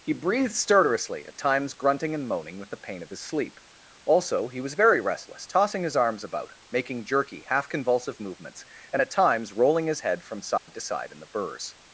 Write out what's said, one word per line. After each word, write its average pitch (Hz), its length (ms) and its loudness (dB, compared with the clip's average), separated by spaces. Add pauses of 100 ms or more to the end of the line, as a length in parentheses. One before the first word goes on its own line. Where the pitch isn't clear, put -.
He 156 100 -2
breathed 202 420 0
stertorously, 123 720 4
at - 100 -18
times 139 380 0
grunting 143 400 0
and 143 120 -6
moaning 87 300 -4
with 98 140 -12
the - 60 -8
pain 92 260 -12
of 80 80 -14
his 95 100 -12
sleep. - 380 -4 (440)
Also, 139 440 2
he 127 140 -8
was 135 120 -6
very 202 260 6
restless, - 460 -4
tossing 196 380 0
his 147 120 -4
arms 113 280 2
about, 80 260 -8 (220)
making 123 340 -4
jerky, 135 440 -2
half 139 200 0
convulsive 123 500 0
movements, 92 460 -12 (260)
and 139 100 2
at 131 100 0
times 117 400 2
rolling 147 360 4
his 156 120 -2
head 90 240 -2
from 104 180 -10
side - 320 -4
to - 60 -12
side 65 320 -8
in 76 80 -20
the 78 80 -18
burrs. 82 480 -8 (180)